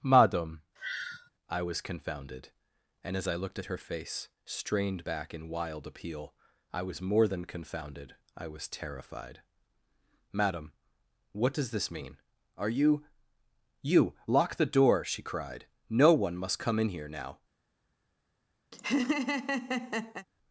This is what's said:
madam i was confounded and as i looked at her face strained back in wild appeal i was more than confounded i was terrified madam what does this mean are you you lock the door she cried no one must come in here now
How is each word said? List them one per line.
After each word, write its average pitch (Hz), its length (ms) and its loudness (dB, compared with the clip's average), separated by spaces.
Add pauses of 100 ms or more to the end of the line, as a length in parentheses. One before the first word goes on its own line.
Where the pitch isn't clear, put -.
madam 95 600 6 (840)
i 87 140 -2
was 87 220 -4
confounded 73 680 -8 (540)
and 95 120 -4
as 92 120 -2
i 87 80 0
looked 92 240 -4
at 92 80 -8
her 92 100 -4
face - 520 -8 (160)
strained 98 600 -2
back 78 320 -6
in 80 140 -8
wild 82 380 -6
appeal 76 480 -10 (360)
i 92 120 -4
was 90 180 -6
more 104 260 4
than 90 160 -2
confounded 76 720 -10 (220)
i 85 100 -10
was 78 220 -12
terrified 65 760 -12 (880)
madam 87 400 0 (600)
what 117 200 2
does 127 180 -2
this 107 200 -4
mean 71 300 -10 (360)
are 101 120 -2
you 147 360 4 (760)
you 143 340 6 (120)
lock 139 300 2
the 156 100 2
door 127 380 6
she - 180 -6
cried 71 440 -8 (220)
no 139 240 8
one 98 220 2
must 92 240 -4
come 110 180 0
in 110 120 2
here 80 180 -6
now 71 320 -10 (3000)